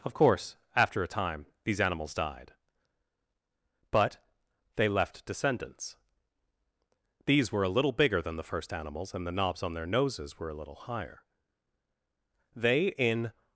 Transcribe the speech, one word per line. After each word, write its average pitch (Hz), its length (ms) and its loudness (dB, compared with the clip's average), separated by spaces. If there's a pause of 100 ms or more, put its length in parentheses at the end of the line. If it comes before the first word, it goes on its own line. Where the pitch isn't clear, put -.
Of 131 100 -4
course, 123 420 4 (200)
after 110 280 2
a 85 40 -2
time, 82 380 -4 (180)
these 104 180 -2
animals 82 320 -2
died. 69 400 -6 (1400)
But 110 260 4 (580)
they 110 140 2
left 98 360 0
descendants. 98 720 -4 (1300)
These 139 260 4
were 104 120 2
a 92 60 2
little 131 220 2
bigger 113 300 2
than 82 140 -4
the 80 80 -6
first - 300 -6
animals 80 400 -8
and 90 140 -4
the 87 40 -4
knobs 92 300 -2
on 87 120 -4
their 82 120 -6
noses 101 540 -4
were 82 100 -8
a 76 60 -8
little 73 200 -12
higher. 107 480 -10 (1300)
They, 123 420 2
in 117 340 2 (240)